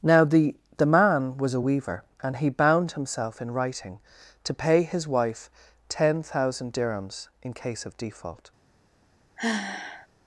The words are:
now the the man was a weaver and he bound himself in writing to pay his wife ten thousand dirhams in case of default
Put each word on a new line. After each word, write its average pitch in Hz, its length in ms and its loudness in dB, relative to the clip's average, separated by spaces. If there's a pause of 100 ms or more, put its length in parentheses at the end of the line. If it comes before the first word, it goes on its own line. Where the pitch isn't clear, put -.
now 165 220 8
the 151 300 4 (220)
the 147 100 4
man 151 500 4
was 135 160 -2
a 127 80 -2
weaver 131 440 -2 (180)
and 127 160 -6
he 151 100 0
bound 160 440 2
himself 127 500 -6
in 120 80 -8
writing 123 500 -6 (440)
to 135 100 -6
pay 160 280 4
his 165 240 -4
wife 120 440 -2 (400)
ten 156 320 2
thousand 131 500 -4
dirhams 107 560 -6 (140)
in 127 100 -8
case 117 320 -10
of 107 140 -14
default - 500 -12 (1800)